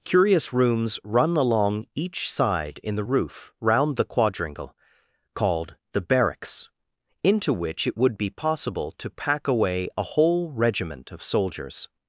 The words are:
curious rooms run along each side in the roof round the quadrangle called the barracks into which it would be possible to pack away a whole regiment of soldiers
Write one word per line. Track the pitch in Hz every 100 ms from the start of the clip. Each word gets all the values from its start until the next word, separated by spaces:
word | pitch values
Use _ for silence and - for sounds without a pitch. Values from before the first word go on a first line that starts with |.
curious | - 185 202 180 -
rooms | 123 123 117 113 -
run | 107 117 156 170
along | 127 110 101 104 -
each | - 180 - -
side | - 127 87 76 73
in | -
the | 104
roof | 107 131 80 - - _
round | 110 117 151 123
the | 107
quadrangle | - 107 95 80 71 71 _ _ _ _ _ _ -
called | 101 85 82 - _
the | 104
barracks | 90 131 98 - - - - _ _ _ _ _
into | 175 214 180
which | 101 82 78 123
it | 107
would | 127 107
be | 101
possible | - 156 160 - 87 76
to | - -
pack | - - 147 -
away | 120 98 92 92 -
a |
whole | 101 - 165 175 170
regiment | 127 117 101 85 71 -
of | 87
soldiers | - 110 95 78 67 - - _